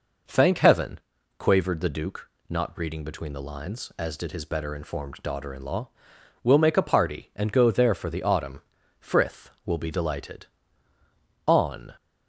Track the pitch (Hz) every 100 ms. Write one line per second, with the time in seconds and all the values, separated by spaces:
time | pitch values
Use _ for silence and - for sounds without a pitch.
0 | _ _ _ - 156 180 185 90 73 -
1 | _ _ _ _ - 95 90 82 87 76
2 | 85 - - _ _ 82 - - 80 78
3 | 76 - 80 69 69 71 78 120 - -
4 | 82 76 82 82 73 80 73 73 73 78
5 | 71 69 73 69 69 67 67 95 131 _
6 | _ - _ _ 120 147 160 160 175 117
7 | 85 - - - 107 131 120 107 123 98
8 | 82 82 101 92 69 67 _ _ _ _
9 | - 165 85 - - _ - 82 80 87
10 | 82 71 - - - _ _ _ _ _
11 | _ _ _ _ - 165 80 58 57 -
12 | _ _